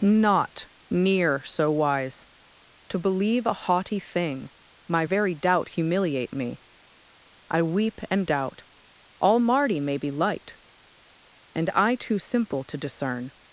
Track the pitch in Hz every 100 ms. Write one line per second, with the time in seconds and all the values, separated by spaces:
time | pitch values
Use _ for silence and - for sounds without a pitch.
0 | 196 214 214 185 - - - - - 175
1 | 185 190 165 139 - - 151 151 147 139
2 | 131 - - - - - - - - 185
3 | 185 190 208 240 233 208 - 180 190 208
4 | - 175 170 135 147 - - - - 165
5 | 160 190 202 156 180 180 - - 165 185
6 | 185 135 123 139 120 - - - - -
7 | - - - - - 165 165 180 220 -
8 | - 196 175 143 135 - - - - -
9 | - - 190 233 233 262 285 165 143 143
10 | 147 143 196 - - - - - - -
11 | - - - - - 160 165 - 208 247
12 | - 208 - 240 226 135 135 147 139 -
13 | 139 123 127 - -